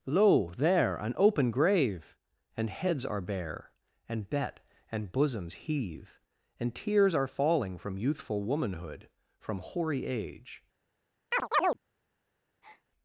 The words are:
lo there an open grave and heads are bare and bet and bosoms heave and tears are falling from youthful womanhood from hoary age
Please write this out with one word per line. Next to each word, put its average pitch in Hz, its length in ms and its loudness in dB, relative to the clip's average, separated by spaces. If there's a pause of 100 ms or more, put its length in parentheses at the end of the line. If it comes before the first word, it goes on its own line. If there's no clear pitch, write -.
lo 151 500 6
there 139 380 4
an 110 200 -4
open 170 360 4
grave 135 640 0 (400)
and 113 140 -2
heads 160 340 -2
are 101 160 -4
bare 90 500 -6 (380)
and 113 180 -4
bet - 380 -4 (260)
and 107 200 -6
bosoms 123 580 -2
heave 104 500 -6 (400)
and 120 140 -2
tears 202 400 4
are 135 140 2
falling 131 520 0
from 98 220 -6
youthful 107 460 -2
womanhood 92 640 -4 (300)
from 101 200 -6
hoary 156 460 -4
age 107 580 -8 (2500)